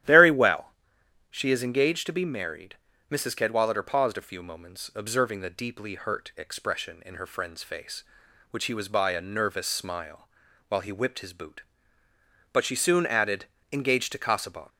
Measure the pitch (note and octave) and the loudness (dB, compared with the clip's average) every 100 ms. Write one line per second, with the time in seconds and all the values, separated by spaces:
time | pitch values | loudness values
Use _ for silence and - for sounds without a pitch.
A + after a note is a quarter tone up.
0 | - D#3+ E3+ C#3 G#2+ E2 - _ _ _ | 10 10 10 8 6 6 -4 _ _ _
1 | _ _ _ - C3+ B2+ B2 B2+ C#3+ E3 | _ _ _ -6 -2 0 0 2 2 0
2 | - E3 F3 A#2 E2+ D#2 F#2 - _ _ | -4 -4 -4 -4 -6 -8 -16 -20 _ _
3 | _ C#3+ B2 - A2 A2+ A2 G#2 - C#3+ | _ -6 -4 0 2 4 2 0 0 0
4 | C3 G2+ - F#2 F2 D#2+ F2 F2+ - G#2+ | 0 -2 -10 -12 -12 -14 -16 -16 -12 -10
5 | G#2+ A#2+ A#2+ G2+ F#2 F2 A#2+ - G#2 F#2 | -2 0 0 -2 -8 -6 -8 -8 -12 -8
6 | - G2+ - - - - G#2+ - - E2 | -6 -6 -8 -16 -14 -8 -6 -6 -8 -14
7 | F2+ F2 F2+ - F2 E2 - E2 - - | -18 -14 -10 -8 -8 -10 -10 -12 -10 -16
8 | - - _ _ _ A2+ - A2+ G2 G#2 | -16 -20 _ _ _ -8 -4 -4 -2 0
9 | F#2+ F2 F#2 G#2+ G#2 F#2+ - - F#2+ F2 | 0 -2 -4 -2 -2 -2 -4 -6 -6 -8
10 | D#2 D2+ _ _ _ _ _ G2 G#2 G2 | -10 -18 _ _ _ _ _ -4 -4 -4
11 | B2+ - F#2 F2 D#2 - - _ _ _ | -4 -4 -16 -14 -16 -16 -20 _ _ _
12 | _ _ _ _ _ C3 - B2+ - F3 | _ _ _ _ _ 0 0 -2 2 2
13 | E3+ A2+ G#2 G2+ - _ _ C#3+ C3 B2+ | 4 2 2 -2 -6 _ _ -4 2 2
14 | - - - G#2+ G2 E2 D2 | 0 -6 0 0 -2 -12 -18